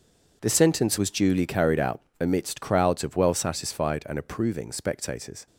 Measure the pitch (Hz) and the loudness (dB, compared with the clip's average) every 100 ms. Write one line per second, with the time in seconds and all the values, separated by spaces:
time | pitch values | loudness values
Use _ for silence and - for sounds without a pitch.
0 | _ _ _ _ 113 - 165 160 113 - | _ _ _ _ -2 4 4 6 0 2
1 | 98 - 98 92 87 95 82 78 67 60 | -2 2 2 2 0 2 2 2 0 -4
2 | _ _ 85 90 - - - 92 90 87 | _ _ 0 0 -2 -12 0 2 4 0
3 | - 90 90 87 87 82 - - 78 76 | -4 2 2 2 -4 -4 -8 -4 -2 -2
4 | - 76 - - 113 85 58 - - - | -4 -8 -8 -4 -4 -4 -8 -6 -6 -6
5 | - 62 - - - | -8 -8 -10 -16 -18